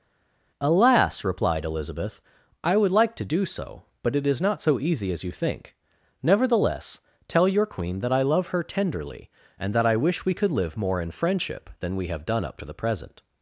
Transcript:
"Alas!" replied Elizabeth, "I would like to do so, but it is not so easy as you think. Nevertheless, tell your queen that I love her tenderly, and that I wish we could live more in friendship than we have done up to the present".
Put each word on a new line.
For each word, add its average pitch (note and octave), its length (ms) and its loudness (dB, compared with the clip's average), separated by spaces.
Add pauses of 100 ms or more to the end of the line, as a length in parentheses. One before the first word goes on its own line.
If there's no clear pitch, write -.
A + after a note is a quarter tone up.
(600)
"Alas!" E3+ 640 4
replied E2+ 420 0
Elizabeth, D#2+ 560 -4 (400)
"I F3+ 140 2
would G3+ 160 4
like A3+ 240 2
to G#2 100 -4
do E3+ 200 0
so, - 400 -8 (180)
but A#2+ 120 0
it C#3+ 120 0
is C3+ 140 2
not F#3+ 200 0
so C#3 180 2
easy A#2 320 0
as E2+ 140 -2
you F2+ 60 -2
think. - 460 -6 (460)
Nevertheless, F#3+ 800 2 (260)
tell F3+ 220 4
your G3+ 180 2
queen F#2 340 -4
that B2 120 0
I C3+ 100 2
love D#3 260 0
her F3 140 -2
tenderly, E2+ 680 -4 (280)
and G2 160 -2
that A2+ 120 4
I A2+ 100 4
wish C#3+ 300 0
we F#3 80 0
could G3 180 0
live F2+ 240 -2
more F#2+ 240 0
in E2+ 100 -4
friendship - 600 -4 (100)
than F2+ 160 -4
we F#2 120 -2
have D#2 180 -6
done A2 180 0
up - 140 -10
to D2 80 -10
the D2 80 -12
present". - 480 -4 (180)